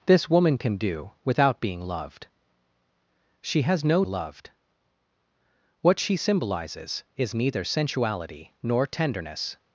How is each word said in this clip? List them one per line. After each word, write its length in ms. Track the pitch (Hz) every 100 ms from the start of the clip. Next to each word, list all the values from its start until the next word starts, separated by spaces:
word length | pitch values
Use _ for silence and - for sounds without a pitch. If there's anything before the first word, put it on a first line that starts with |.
| -
This 220 | 185 -
woman 280 | 170 175 131
can 200 | 120 98
do 340 | 104 80 98 _
without 360 | 135 127 139 120
being 220 | 107 90
loved. 460 | 90 85 76 - - _ _ _ _ _ _ _ _ _ _ _
She 200 | - 160
has 220 | 135 180
no 200 | 151 170 190
loved. 440 | 95 78 - - _ _ _ _ _ _ _ _ _ _ _ _ _
What 180 | 170 185
she 160 | - 190
symbolizes 880 | - 202 110 90 80 82 80 - _ -
is 180 | 120
neither 300 | 113 131 104
sensuality 880 | 87 - 151 135 113 98 82 76 80 _
nor 240 | 117 120 135
tenderness. 720 | - 156 98 78 78 - - _